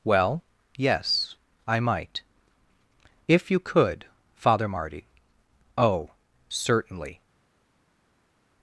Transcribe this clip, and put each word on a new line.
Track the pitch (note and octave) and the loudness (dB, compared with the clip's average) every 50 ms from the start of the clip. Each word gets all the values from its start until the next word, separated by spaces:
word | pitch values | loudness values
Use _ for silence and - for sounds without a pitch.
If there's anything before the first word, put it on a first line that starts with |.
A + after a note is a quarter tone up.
| _ | _
"Well, | A2 G2+ F#2+ F#2 G2 C3+ E3+ _ _ _ _ _ _ _ | 4 4 4 4 2 -2 -6 _ _ _ _ _ _ _
yes, | - C3 C3+ G#2+ - - - - - - - - _ _ _ _ _ _ | -4 0 0 0 -2 -2 -4 -4 -4 -4 -8 -12 _ _ _ _ _ _
I | - A2+ A#2 | -4 -2 -2
might." | A#2+ A#2+ G#2+ E2 D#2 _ _ - _ _ _ _ _ _ _ _ _ _ _ _ _ _ _ _ _ - _ _ _ | 0 -2 -2 -4 -6 _ _ -16 _ _ _ _ _ _ _ _ _ _ _ _ _ _ _ _ _ -20 _ _ _
"If | - D#3+ F3 - - | 2 2 2 4 0
you | F#3+ F3+ | -2 -2
could, | - - - F3 C3 F#2+ E2 - - - _ _ _ _ _ | -2 2 2 2 2 2 -2 -8 -14 -20 _ _ _ _ _
Father | _ - B2+ A2+ G#2 A2+ G#2 | _ 2 2 2 4 0 -4
Marty" | F#2+ F2 D#2+ D#2 D2+ - _ _ _ _ _ _ _ _ _ _ _ _ _ _ _ | -4 -6 -8 -8 -10 -14 _ _ _ _ _ _ _ _ _ _ _ _ _ _ _
"Oh, | - A#2+ A2 F#2+ E2+ D#2 - _ _ _ _ _ _ _ | 2 2 2 2 -2 -6 -10 _ _ _ _ _ _ _
certainly." | _ - - - - A#2+ A2+ - _ F#2+ F2 D#2 C#2+ D2+ _ _ _ _ _ _ _ _ _ _ _ _ _ _ _ _ _ _ _ _ _ _ _ _ _ _ _ _ _ | _ -10 -6 -2 0 0 0 -2 _ -12 -12 -12 -12 -14 _ _ _ _ _ _ _ _ _ _ _ _ _ _ _ _ _ _ _ _ _ _ _ _ _ _ _ _ _